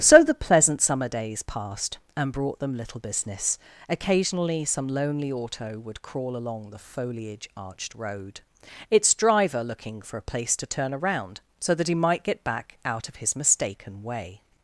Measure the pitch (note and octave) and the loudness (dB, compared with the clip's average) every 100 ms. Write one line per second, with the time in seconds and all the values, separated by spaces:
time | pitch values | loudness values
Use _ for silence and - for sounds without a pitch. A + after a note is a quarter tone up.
0 | - D#4 D#4 C#4+ - E3+ D#3 D3 - C3+ | 12 10 10 0 4 6 6 2 2 2
1 | B2 A2+ A2 G#2+ - - G2+ G2+ - - | -2 -4 -6 -8 -6 -6 -6 -6 -8 -8
2 | _ - C3+ B2+ C#3 - C#3 B2 A2+ A#2 | _ -4 -2 -2 -4 -2 -4 -4 -6 -8
3 | G#2+ - - F#2+ - - - - - E3+ | -6 -6 -6 -4 -4 -4 -10 -20 -6 -4
4 | - F#3 F#3+ F3+ E3+ D#3+ D3+ - C3+ C3+ | 2 2 2 0 0 0 -2 -2 -2 -2
5 | D3 D3 C#3+ C3 A#2 - A2 A2 A2+ G#2+ | 0 -2 -2 -4 -6 -8 -8 -8 -12 -14
6 | - C#3 B2+ B2 A#2+ A2+ G#2 G2+ - - | -10 -6 -4 -6 -6 -8 -10 -16 -12 -6
7 | B2 A#2 A2 G#2+ - - F#2+ F#2 - A2+ | -6 -6 -8 -10 -14 -12 -14 -10 -12 -8
8 | A2 G2+ G2 - _ _ - - - G#3+ | -8 -8 -10 -16 _ _ -20 -20 2 4
9 | - - A3+ G#3+ G3 C3 A#2 A2 A2+ A2 | 4 4 4 4 2 0 -4 -8 -10 -12
10 | - A2+ - B2 A#2 - - - C3+ C#3 | -10 -10 -6 -6 -2 -4 -2 -4 -2 -2
11 | F3+ E3+ F#2+ G#2 _ _ - E3 E3+ E3 | -2 -2 -6 -14 _ _ 0 0 2 2
12 | E3 F3 - - C3 A#2 - _ B2+ A#2 | 2 2 -2 -4 -4 -6 -8 _ -6 -6
13 | - - A2 C3 D3 - A2+ G2 - G2 | -8 -6 -6 -2 0 0 0 -6 -14 -12
14 | A2 A#2+ F2+ G2 _ _ | -8 -8 -8 -16 _ _